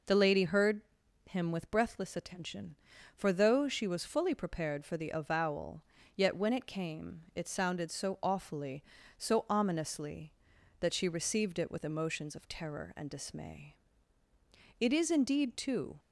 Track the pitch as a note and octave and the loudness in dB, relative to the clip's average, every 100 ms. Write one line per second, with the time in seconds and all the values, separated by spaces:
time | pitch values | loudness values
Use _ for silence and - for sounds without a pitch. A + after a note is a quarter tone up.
0 | - G3 G3 G3 F3+ G3+ G#3 G#3+ _ _ | 4 6 8 6 4 4 4 2 _ _
1 | _ _ - F#3 E3+ E3 - G#3+ A#3 - | _ _ -8 -2 -2 -2 0 2 2 -2
2 | F#3+ F3 - F3+ D#3+ G3 F#3 D3 _ - | -6 -8 -10 -12 -10 -10 -12 -16 _ -20
3 | - - G3+ F3+ G#3 C4 C#4+ - G3+ F3 | -20 0 2 6 6 6 2 -2 -2 -2
4 | - D4 F4+ C#4 E3+ - D#3 C#3+ - E3 | -2 0 0 0 -4 -4 -2 -4 -4 -6
5 | D#3+ D#3+ D3 D#3+ D#3+ C#3+ D2 D#3+ _ _ | -4 -4 0 0 0 -2 -8 -12 _ _
6 | - - F#3+ E3+ G#3 B3 - F#3+ F3 D#3 | -14 2 2 4 0 0 -4 -6 -6 -6
7 | E2+ E3 D#3+ F3+ E3+ - F#3 F3+ E3 - | -10 -12 -10 -8 -6 -2 0 0 -4 -2
8 | G3 F#3+ F3+ F#3+ - D3+ C#3+ C3 - - | -4 -2 0 -2 -4 -6 -6 -8 -12 -20
9 | - - - A3+ - G#3 G3+ E3 D3+ - | -20 -12 2 2 4 2 4 0 -2 -6
10 | D3 - D#3 _ _ - - _ F3 - | -8 -10 -14 _ _ -20 -20 _ 0 2
11 | F#3 E3 - A3 G#3+ E3+ D#3+ E3 D3+ D#3 | 0 0 0 0 0 0 -2 -4 -4 -2
12 | D#3+ - D3+ D#3+ - - D#3+ D3 E3+ - | -2 -2 -6 -10 -12 -8 -6 -8 -10 -10
13 | D3 C#3+ - D#3+ D#3 D3+ D3 _ _ _ | -10 -8 -10 -10 -12 -14 -18 _ _ _
14 | _ _ _ _ _ - - _ A#3 D4+ | _ _ _ _ _ -20 -20 _ 2 4
15 | E4+ D#4+ B3+ C#4+ C4+ - - A#3 C3 D3 | 4 4 4 2 2 -2 -2 -2 -2 -10
16 | _ | _